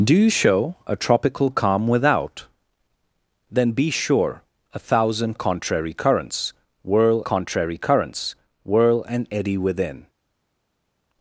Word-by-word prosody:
Do 145 +9 +5
you 220 +4 +6
show 180 -4 +2
a - - -2
tropical 135 +2 +1
calm 100 -2 +1
without? 125 +5 +1 1.0
then, 125 -2 +2
be 140 +7 0
sure - - 0 0.3
a - - -8
thousand 110 0 0
contrary 80 -3 -3
currents - - -1 0.3
whirl 110 +3 +3
contrary 85 -3 -3
currents - - -1 0.3
whirl 115 +3 +3
and 120 -1 -4
eddy 100 -1 -3
within. 95 -1 -3
115 Hz, 110 wpm, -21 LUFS, 100-120 Hz, 1.0 s, you